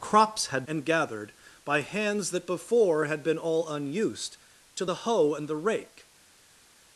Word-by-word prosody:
Crops 215 0 +5
had 130 -1 -3
and 155 +1 -4
gathered, 115 -10 -1 0.3
by 150 +1 +2
hands 205 +1 -1
that 180 0 -4
before 175 -2 +3
had 150 -1 -3
been 160 -1 +1
all 165 0 -1
unused 150 +7 -3 0.4
to 190 - -3
the 185 -1 -1
hoe 160 -5 +2
and 150 +1 -7
the 155 - -2
rake. 220 +9 -3
165 Hz, 155 wpm, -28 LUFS, 150-205 Hz, 0.4 s, Crops